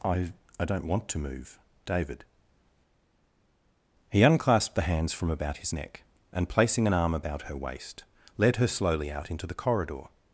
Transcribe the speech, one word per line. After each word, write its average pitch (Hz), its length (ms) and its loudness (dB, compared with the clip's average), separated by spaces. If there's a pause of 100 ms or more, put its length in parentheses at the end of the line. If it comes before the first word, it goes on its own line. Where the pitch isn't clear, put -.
"I 90 300 0 (260)
I 87 60 0
don't 92 200 -2
want 92 240 -2
to 80 100 -4
move, 67 400 -8 (260)
David." 87 400 -2 (1800)
He 101 140 6
unclasped 131 520 4
the 101 60 2
hands 80 320 2
from 87 160 -2
about 73 280 -2
his - 160 -6
neck - 320 -8 (280)
and, 90 180 -2
placing 113 380 2
an 98 60 4
arm 85 200 2
about 76 300 -6
her 73 120 -10
waist, - 480 -12 (340)
led 117 180 4
her 117 120 2
slowly 78 440 0
out 73 180 -8
into 82 160 -6
the 85 80 -10
corridor. 78 500 -2 (300)